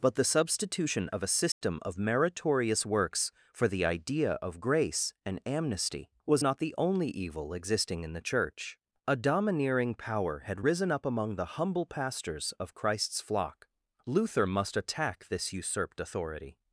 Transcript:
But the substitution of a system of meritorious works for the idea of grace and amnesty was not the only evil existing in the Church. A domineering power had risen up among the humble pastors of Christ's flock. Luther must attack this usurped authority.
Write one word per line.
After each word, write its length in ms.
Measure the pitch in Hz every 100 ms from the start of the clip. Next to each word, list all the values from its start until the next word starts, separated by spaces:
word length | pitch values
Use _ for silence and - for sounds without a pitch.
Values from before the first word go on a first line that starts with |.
But 140 | 127
the 80 | -
substitution 840 | 131 156 165 - 196 - 156 113 85
of 120 | 101
a 140 | 95 -
system 420 | - - 104 82
of 140 | 101 90
meritorious 880 | 104 120 170 175 160 135 117 107
works 480 | 107 104 90 - - _ _
for 140 | - 117
the 180 | 95
idea 540 | 85 87 80 147 127 82
of 200 | - 87
grace 520 | 107 156 104 - - _
and 160 | 98 95
amnesty 640 | - 147 160 95 - 71 69 _
was 180 | - 147
not 180 | 139 135
the 160 | 160 -
only 320 | 170 190 156
evil 460 | - 90 76 73
existing 500 | 90 90 107 - 85
in 80 | 82
the 80 | 82
Church. 580 | - 127 80 - - - _ _ -
A 80 | 131
domineering 800 | 123 170 208 165 135 131 123
power 460 | 113 - 110 90 73
had 260 | 87 95
risen 260 | 131 170 190
up 160 | 147 139
among 300 | 117 110 92
the 240 | 87 -
humble 260 | 185 180 165
pastors 680 | - 135 - - 76 -
of 200 | - 95
Christ's 480 | - 107 107 - -
flock. 460 | - 107 82 - - _ _ _ -
Luther 420 | 156 226 - 95
must 280 | 98 98 104
attack 520 | - - 151 87 -
this 240 | 92 -
usurped 480 | 95 - 104 87 -
authority. 580 | 82 101 80 76 69 - _